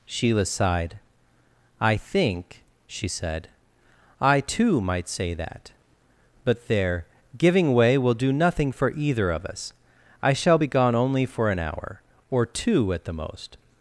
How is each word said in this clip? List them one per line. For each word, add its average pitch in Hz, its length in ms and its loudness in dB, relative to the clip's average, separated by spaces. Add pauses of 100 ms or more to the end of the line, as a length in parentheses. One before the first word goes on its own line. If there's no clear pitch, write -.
Sheila 110 400 0
sighed. 87 540 -2 (800)
'I 110 180 2
think,' 98 640 -4 (240)
she - 200 -8
said, 82 420 -6 (720)
'I 139 200 4
too 202 400 0
might 90 280 -4
say 85 260 -4
that. - 380 -12 (720)
But 120 220 0
there; 92 400 0 (300)
giving 170 360 4
way 120 240 6
will 123 180 2
do 131 180 0
nothing 151 400 0
for - 180 -2
either 120 400 -2
of 80 140 -4
us. - 280 -12 (500)
I 135 100 4
shall 165 260 4
be 151 100 0
gone 127 280 2
only 131 300 0
for 113 260 -2
an 90 80 -2
hour, 82 420 -8 (300)
or 123 160 2
two 127 460 0
at 85 120 -6
the 85 80 -8
most. - 440 -12 (240)